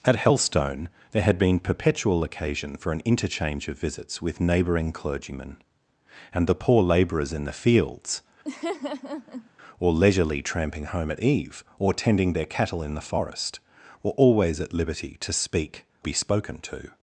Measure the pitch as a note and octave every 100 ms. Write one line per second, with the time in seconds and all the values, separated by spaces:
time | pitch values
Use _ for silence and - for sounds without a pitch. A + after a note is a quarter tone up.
0 | C3 B2 - C3+ - - C#2+ C#2 F2 _
1 | _ A2 G2 F#2+ F#2 F2+ - F2 D#3 D3+
2 | G#2+ F2 D#2 - D#2 D2 D2 C#2+ - D#2
3 | A#2 A#2+ F#2 - D#2 D2 - C#2+ D#2+ -
4 | - - E2+ D#2+ F2 F2 F2 E2+ D#2+ D#2+
5 | D2+ C#2+ - C2+ C2 D2 _ _ _ _
6 | _ - - F2+ F2 - - A#2+ F2 E2+
7 | F2+ E2 C#2+ D#2 C#2+ - A#2+ A#2 C#2 B1+
8 | - - _ _ D4+ - E4 F4 C4 C#4
9 | C4+ D4 A3+ B3+ - _ - - F2+ E2
10 | G2 F#2+ D#2+ C#2+ - - D#2 D2+ D2 F2+
11 | D#2 D2+ B2 C3+ C2 - _ _ G2 -
12 | A#2 G2 F#2 E2 D#2 - A2 F2 D2+ D2+
13 | - - F#2 - - - _ _ - -
14 | G#2 - C3 A2 E2+ D#2 E2 E2+ D#2+ D#2
15 | - - - - - F2+ D2+ - _ _
16 | D#2 - - G#2 - - - C2 C#2 _
17 | _